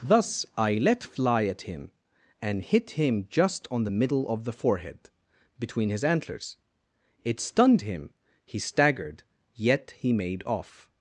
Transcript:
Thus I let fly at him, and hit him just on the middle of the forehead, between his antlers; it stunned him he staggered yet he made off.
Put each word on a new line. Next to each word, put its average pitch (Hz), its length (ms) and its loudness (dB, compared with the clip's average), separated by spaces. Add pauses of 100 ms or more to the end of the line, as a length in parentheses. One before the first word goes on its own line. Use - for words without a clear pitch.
Thus 214 420 2 (120)
I 107 180 2
let 190 280 2
fly 120 420 0
at 95 160 -4
him, 76 300 -10 (500)
and 101 200 -2
hit 226 300 0
him 117 380 0
just - 400 0
on 120 140 0
the 101 80 -2
middle 131 400 0
of 113 160 -4
the 117 80 -6
forehead, 85 560 -2 (500)
between 113 300 -2
his 104 160 -2
antlers; - 520 -2 (680)
it 117 160 -4
stunned 247 400 4
him 90 300 -8 (340)
he - 140 -8
staggered 139 640 0 (320)
yet 123 420 0
he 123 160 0
made 92 320 -2
off. - 440 -8 (120)